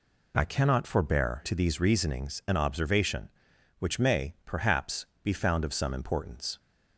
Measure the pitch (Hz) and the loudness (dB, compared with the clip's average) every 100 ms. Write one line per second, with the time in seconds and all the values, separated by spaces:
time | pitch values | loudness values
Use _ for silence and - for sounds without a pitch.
0 | _ _ _ - 76 - 139 135 - 110 | _ _ _ 0 0 2 4 2 2 0
1 | 76 73 60 60 - 87 87 80 90 110 | 4 2 2 -2 -4 0 0 2 2 2
2 | 85 64 69 - - 90 73 73 78 101 | 0 -4 -6 -8 -2 2 2 0 0 2
3 | 98 64 52 _ _ _ _ _ 90 - | 0 -4 -10 _ _ _ _ _ -4 0
4 | 131 95 71 - - 82 107 73 - - | 2 2 -2 -10 -10 -2 0 0 -2 -12
5 | - _ 104 95 95 82 76 - 69 65 | -12 _ -4 0 0 0 -2 -2 -4 -4
6 | - 78 - 58 - - _ _ _ | -4 -4 -4 -12 -12 -12 _ _ _